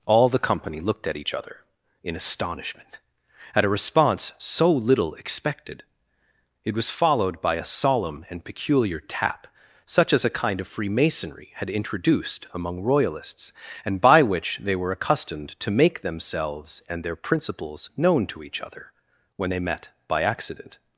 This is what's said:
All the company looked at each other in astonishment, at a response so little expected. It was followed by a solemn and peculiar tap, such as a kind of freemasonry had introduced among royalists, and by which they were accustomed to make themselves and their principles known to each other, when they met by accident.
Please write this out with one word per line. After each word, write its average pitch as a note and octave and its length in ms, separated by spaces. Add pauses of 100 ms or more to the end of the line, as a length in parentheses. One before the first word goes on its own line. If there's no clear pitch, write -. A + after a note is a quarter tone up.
All A#2 240
the B2+ 100
company G2 400
looked G2 280
at - 100
each - 160
other - 240 (460)
in E2 120
astonishment, - 840 (540)
at G#2 120
a G2+ 40
response A2 680
so - 320
little A#2 440
expected. - 680 (840)
It G#2+ 80
was A2 160
followed A2+ 520
by E2 140
a D#2+ 100
solemn F2 640
and F2+ 140
peculiar A2 560
tap, - 460 (400)
such - 260
as B2+ 140
a - 140
kind G2+ 200
of F#2 80
freemasonry G#2+ 880
had - 140
introduced G#2 840
among F2 280
royalists, G#2+ 720 (320)
and G2 160
by C#3+ 220
which F#2+ 400
they G2 120
were F2+ 160
accustomed E2 580 (100)
to - 100
make C#3+ 320
themselves D#2+ 880
and E2+ 140
their E2+ 120
principles - 800
known D#3 320
to D#2 160
each - 180
other, - 300 (440)
when F#2 160
they F#2 100
met F2 300 (180)
by D#2 160
accident. - 560 (200)